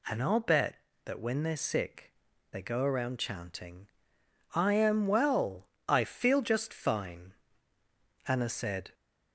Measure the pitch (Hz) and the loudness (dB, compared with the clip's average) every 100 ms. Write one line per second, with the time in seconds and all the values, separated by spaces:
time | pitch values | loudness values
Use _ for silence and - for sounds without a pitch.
0 | - 107 135 226 220 151 104 - _ _ | -4 -2 0 0 4 2 2 -6 _ _
1 | - 92 117 135 160 156 - 143 87 - | -10 -6 -2 -2 -2 -4 -2 -2 -2 -8
2 | - _ _ _ _ 98 95 120 139 131 | -20 _ _ _ _ -10 -4 -2 0 0
3 | 120 123 - 92 85 - 90 90 98 _ | -4 -6 -6 -6 -8 -12 -12 -14 -20 _
4 | _ _ _ _ _ 165 190 208 214 214 | _ _ _ _ _ 0 2 4 4 4
5 | 202 208 294 240 107 92 - _ - 135 | 2 4 4 2 0 -4 -16 _ 2 2
6 | 113 - 240 277 226 220 - - 147 107 | 2 0 4 4 2 -2 -2 -4 0 0
7 | 95 87 92 - _ _ _ _ _ _ | -4 -10 -16 -20 _ _ _ _ _ _
8 | _ _ - 127 120 - 110 95 95 _ | _ _ -2 0 0 -2 -2 -4 -6 _
9 | _ _ _ | _ _ _